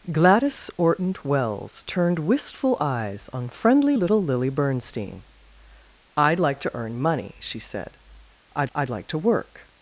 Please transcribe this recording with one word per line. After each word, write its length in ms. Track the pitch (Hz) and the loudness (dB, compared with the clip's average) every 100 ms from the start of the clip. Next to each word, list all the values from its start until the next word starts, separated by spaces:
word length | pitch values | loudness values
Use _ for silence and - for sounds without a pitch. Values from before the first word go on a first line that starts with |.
| - | -2
Gladys 600 | 147 180 208 277 - - - | 4 6 6 4 -2 -8 0
Orton 360 | 165 - 185 190 | 2 2 -2 -4
Wells 600 | 135 139 117 104 104 - | 0 0 0 -4 -8 -12
turned 340 | - 185 175 170 | -6 0 2 2
wistful 580 | 156 269 - - 262 254 | 2 0 0 -2 0 0
eyes 480 | 147 123 107 101 - | 0 -2 -4 -8 -8
on 180 | 127 123 | -8 -8
friendly 460 | - 220 277 285 | 0 4 6 4
little 300 | 277 175 214 | 2 2 2
Lily 240 | 165 127 131 | 2 0 0
Bernstein. 800 | 139 139 127 - 120 98 92 - _ - - - - - _ _ - | 0 0 -2 -4 -8 -8 -12 -18 _ -20 -20 -20 -20 -20 _ _ 2
"I'd 240 | 147 175 | 2 4
like 220 | 160 131 | 0 0
to 120 | - | -6
earn 240 | - 113 117 | -6 -6 -2
money," 380 | 156 147 95 - | -2 -2 -6 -12
she 180 | - 110 | -12 -10
said. 380 | - 104 - - - - - _ _ - | -8 -8 -10 -16 -20 -20 -20 _ _ -6
"I'd 160 | 139 | -4
I'd 160 | 147 135 | -4 -4
like 160 | 107 95 | -6 -6
to 100 | 156 | -2
work." 520 | 202 208 - - - _ | 0 0 -4 -20 -20 _